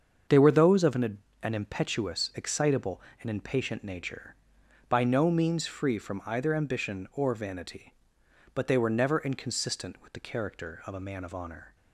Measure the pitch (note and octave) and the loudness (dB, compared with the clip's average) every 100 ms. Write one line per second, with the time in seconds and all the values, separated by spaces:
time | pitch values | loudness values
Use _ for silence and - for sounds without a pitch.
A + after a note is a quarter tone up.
0 | _ _ _ C#3+ D3 D3 E3+ G3 E3 B2+ | _ _ _ 8 8 8 8 8 4 2
1 | A#2 G2+ _ _ A2+ G#2+ G#2 - D#3 - | -2 -4 _ _ -4 -4 -4 -4 -4 -2
2 | F#2+ - - - - - D3 C3 F#2+ F2 | -4 -4 -6 -6 -8 0 2 2 -2 -8
3 | - - - G#2 - C3 - A2 G2+ F2+ | -14 -12 -6 -6 -2 -4 -2 -8 -8 -10
4 | - - - - _ _ _ _ _ A#2+ | -10 -12 -18 -20 _ _ _ _ _ 2
5 | B2 B2+ E3 E3+ E3 E3 - - C#3+ G#2 | 4 4 4 4 2 0 -4 -2 0 0
6 | - G2 G#2 A#2 D3+ D#3 C#3+ B2+ - F#2+ | -4 -8 -4 -2 0 0 -2 -2 -4 -6
7 | F#2 - C#3 A2 G2+ F#2 E2 - - _ | -8 -2 -2 -2 -6 -8 -12 -16 -20 _
8 | _ _ _ _ - - B2+ B2+ A#2 A2+ | _ _ _ _ -8 -6 2 2 4 2
9 | C3+ D#3 C#3 C3 B2+ - B2 - F2+ - | 2 0 -2 -6 -6 -4 -4 -6 -8 -12
10 | - - - A#2+ G2 - E2+ D#2+ - G2 | -18 -16 -8 -6 -6 -8 -12 -12 -12 -10
11 | G2 F#2+ F2+ F#2 F2 D#2+ - _ _ | -8 -8 -8 -8 -10 -14 -20 _ _